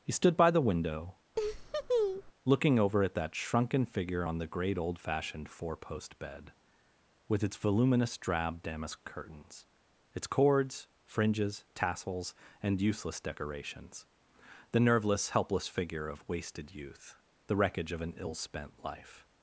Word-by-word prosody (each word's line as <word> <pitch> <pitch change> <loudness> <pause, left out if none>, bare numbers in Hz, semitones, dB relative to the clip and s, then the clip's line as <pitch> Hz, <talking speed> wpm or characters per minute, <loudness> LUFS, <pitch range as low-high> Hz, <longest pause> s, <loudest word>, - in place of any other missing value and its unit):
He - - -4
stood 180 -2 +5
by 170 0 +9
the 170 -1 +5
window, 85 - -1 1.3
looking 135 -1 +6
over 100 -1 +4
at 95 - 0
that 80 -1 -3
shrunken 125 +2 +2
figure 90 -5 -3
on 80 -1 -2
the 85 -1 -4
great 90 +3 -2
old 85 0 -2
fashioned 80 -2 -5
four - - -7
post - - -11
bed, - - -12 0.7
with 105 0 +1
its 100 - -1
voluminous 120 +3 +4
drab 85 -1 -2
damask 80 -1 -7
curtains, 75 -2 -13 0.5
its - - -5
cords, 135 -1 +3 0.2
fringes, 105 -2 0
tassels, 90 -2 -3 0.3
and 100 -2 0
useless 105 0 -1
decorations 75 -1 -8 0.7
the 115 - +4
nerveless, 110 -4 +4
helpless - - +1
figure 80 -4 -4
of 70 0 -11
wasted 85 -3 -7
youth, 70 -2 -14 0.3
the - - 0
wreckage 85 0 +1
of 85 -1 -5
an 85 +1 -4
ill - - -6
spent - - -8
life. - - -11
95 Hz, 140 wpm, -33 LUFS, 80-115 Hz, 1.3 s, by